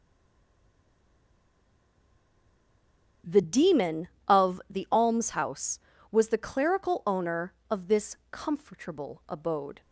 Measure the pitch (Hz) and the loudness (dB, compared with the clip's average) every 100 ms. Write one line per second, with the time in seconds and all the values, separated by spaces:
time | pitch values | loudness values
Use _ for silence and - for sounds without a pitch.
0 | _ _ _ _ _ _ _ _ _ _ | _ _ _ _ _ _ _ _ _ _
1 | _ _ _ _ _ _ _ _ _ _ | _ _ _ _ _ _ _ _ _ _
2 | _ _ _ _ _ _ _ _ _ _ | _ _ _ _ _ _ _ _ _ _
3 | _ _ 175 196 160 214 359 311 175 160 | _ _ 2 2 4 2 4 4 2 -4
4 | 180 _ - 196 185 185 - 196 - 220 | -8 _ 4 4 4 -2 -8 -10 0 2
5 | 233 226 226 - 127 143 - - _ _ | 2 0 -2 -4 -6 -6 -10 -10 _ _
6 | _ 214 214 220 - 269 302 381 359 359 | _ 0 2 -2 -4 -2 0 0 -2 -2
7 | - 185 170 170 175 _ _ 202 175 214 | 0 -2 -2 -4 -6 _ _ -6 0 0
8 | 208 - _ - - 294 - 190 - 147 | 0 -16 _ -10 -4 -4 -6 -14 -12 -10
9 | 139 156 - 165 165 151 143 - _ | -10 -12 -12 -6 -4 -4 -6 -14 _